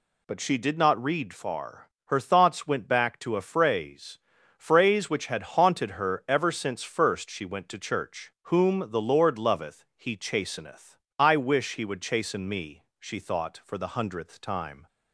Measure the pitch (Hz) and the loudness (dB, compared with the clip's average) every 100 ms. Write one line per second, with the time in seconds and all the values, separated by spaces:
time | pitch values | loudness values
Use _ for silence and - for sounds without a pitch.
0 | _ _ - 104 - 131 135 156 156 113 | _ _ -12 -8 -2 0 0 4 4 4
1 | 131 170 101 - 104 80 64 - - _ | -2 -4 -6 -8 -6 -6 -8 -14 -20 _
2 | _ 139 - 180 175 - - 139 98 123 | _ -2 4 6 6 4 -4 -4 2 2
3 | 120 - 117 107 - 160 160 98 73 71 | 2 -4 -4 -4 -2 2 2 2 -4 -16
4 | - - _ _ _ _ - 160 196 208 | -20 -20 _ _ _ _ 4 6 6 4
5 | 180 147 - 113 - - 185 170 110 101 | 0 -4 -2 -6 -2 2 2 2 -6 -4
6 | 95 92 - 143 170 160 139 123 - - | -4 -4 0 0 0 -2 -6 -6 -8 2
7 | 151 87 - - 92 98 - 107 - 107 | 2 2 -8 -10 -8 -8 -8 -12 -4 -4
8 | 73 - - _ - 175 185 190 127 110 | -4 -14 -20 _ 0 2 2 0 -2 -2
9 | 110 147 165 113 113 92 76 - _ _ | 2 4 4 2 0 0 -4 -14 _ _
10 | 127 107 - 113 90 - 76 - - _ | -10 -8 -4 -4 -4 -8 -12 -20 -20 _
11 | _ - 147 156 123 139 117 - 107 98 | _ 2 4 4 2 0 0 -6 -6 -6
12 | - 117 107 101 95 101 78 71 _ _ | -2 -2 -2 -6 -6 -6 -8 -16 _ _
13 | - 98 - 90 82 - - 101 90 127 | -10 -10 -4 -4 -4 -10 -10 -8 -6 -4
14 | 107 87 78 - - 95 80 71 85 _ | -4 -6 -10 -14 -6 -6 -6 -14 -20 _
15 | _ | _